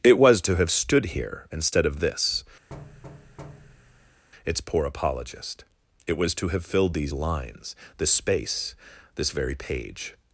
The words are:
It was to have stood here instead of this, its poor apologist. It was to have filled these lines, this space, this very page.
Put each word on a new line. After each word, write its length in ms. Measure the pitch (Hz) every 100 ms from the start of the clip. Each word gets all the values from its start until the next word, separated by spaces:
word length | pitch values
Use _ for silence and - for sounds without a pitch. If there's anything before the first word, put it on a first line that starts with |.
It 140 | 123 123
was 240 | 131 110
to 140 | - 90
have 160 | 85
stood 340 | - - 139 87
here 380 | 67 50 - -
instead 340 | 80 78 90 78
of 140 | 73
this, 460 | 80 - - - - - _ - - - - - - - - - - - _ _ _ _ _ - -
its 140 | 78
poor 260 | - 82 71
apologist. 800 | - 73 64 60 - - - - _ _ _ -
It 100 | 80
was 200 | 87 -
to 140 | 90
have 140 | 87
filled 300 | 87 95 95
these 220 | 80 73
lines, 640 | 69 80 78 60 - - - - -
this 140 | 80
space, 600 | - - 90 - - - - - - -
this 160 | - 76
very 240 | 71 65
page. 600 | 67 - 65 50 - - - _